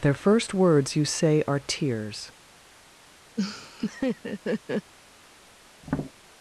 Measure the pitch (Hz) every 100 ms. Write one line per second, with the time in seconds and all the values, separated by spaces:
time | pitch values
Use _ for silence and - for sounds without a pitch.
0 | 147 135 196 226 - 190 185 147 135 156
1 | 147 - 160 151 143 139 - - 151 113
2 | 107 104 - - - - - - - -
3 | - - - - 202 - - - 214 -
4 | 262 - - - 226 226 - - - -
5 | - - - - - - - - - -
6 | - - - -